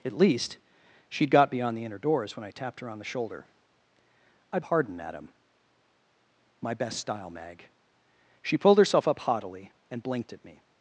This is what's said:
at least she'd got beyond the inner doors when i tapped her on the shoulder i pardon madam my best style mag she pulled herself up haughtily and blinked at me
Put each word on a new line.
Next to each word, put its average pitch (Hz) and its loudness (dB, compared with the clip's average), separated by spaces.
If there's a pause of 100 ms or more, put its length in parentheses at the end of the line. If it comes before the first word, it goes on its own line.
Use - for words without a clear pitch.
at 131 -6
least 147 2 (520)
she'd 151 0
got 143 6
beyond 120 -2
the 113 -8
inner 104 -10
doors 135 -2
when 117 -12
i 101 -12
tapped 123 -10
her 123 -12
on 107 -12
the 104 -14
shoulder 98 -8 (1040)
i 190 -2
pardon 143 0
madam 80 -12 (1300)
my 117 -4
best 113 -4
style 104 -8
mag 85 -16 (720)
she - -2
pulled 202 8
herself 180 6
up 143 2
haughtily 98 -4 (200)
and 120 -8
blinked 123 -6
at 92 -20
me 80 -20 (180)